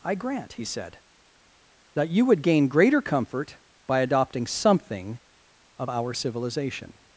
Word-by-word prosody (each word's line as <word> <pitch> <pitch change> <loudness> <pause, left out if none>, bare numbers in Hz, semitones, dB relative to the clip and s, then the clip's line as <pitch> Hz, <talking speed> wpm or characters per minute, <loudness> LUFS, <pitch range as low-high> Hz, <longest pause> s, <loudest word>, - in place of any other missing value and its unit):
"I 190 +3 -2
grant," 250 +5 -7
he 115 - -10
said, - - -8 1.0
"that 150 +1 -1
you 215 +9 +4
would 220 - +5
gain 155 -3 +4
greater 245 - +5
comfort 140 - -3 0.3
by 130 -1 +1
adopting 130 -2 0
something 115 - 0 0.6
of - - -6
our 120 0 -4
civilization. 125 +2 -5
140 Hz, 135 wpm, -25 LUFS, 125-180 Hz, 1.0 s, would